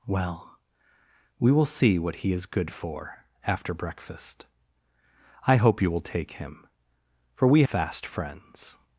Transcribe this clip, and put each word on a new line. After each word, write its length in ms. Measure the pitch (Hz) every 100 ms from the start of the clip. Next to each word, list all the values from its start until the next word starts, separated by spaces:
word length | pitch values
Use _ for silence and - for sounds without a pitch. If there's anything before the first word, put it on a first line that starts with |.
| -
"Well, 520 | 95 90 85 - _ _ _ _ _ _ _ _ _
we 120 | 120
will 140 | 143
see 340 | 147 - 120 87
what 180 | 85 80
he 160 | 98
is 120 | 90 85
good 240 | 101 82
for, 540 | - 82 76 - - _ _
after 320 | - 98 -
breakfast." 720 | 85 90 - - 82 - - - _ _ _ _ _ _ _ _ -
"I 120 | - 131
hope 240 | 113 104
you 100 | 90
will 100 | 85
take 320 | - 87 78
him, 340 | - 71 76 _ _ _ _ _ _ _
for 120 | - 127
we 160 | 151
fast 420 | 135 95 80 - -
friends." 720 | - 76 71 _ - - - _